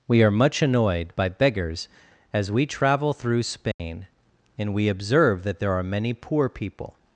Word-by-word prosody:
We 115 -2 +6
are 105 - +6
much 135 +10 +3
annoyed 105 - +1
by 95 -1 0
beggars 90 -6 0 0.5
as 105 -1 -1
we 125 +7 +2
travel 140 +1 +1
through 120 -3 -1
Spain; 90 -6 -7 0.5
and 105 -1 -4
we 105 +1 +1
observe 100 - +3
that 100 -3 -5
there 100 -2 0
are 90 0 -1
many 100 +5 -3
poor 135 +3 -1
people. 105 -5 -11
105 Hz, 170 wpm, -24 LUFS, 95-125 Hz, 0.5 s, We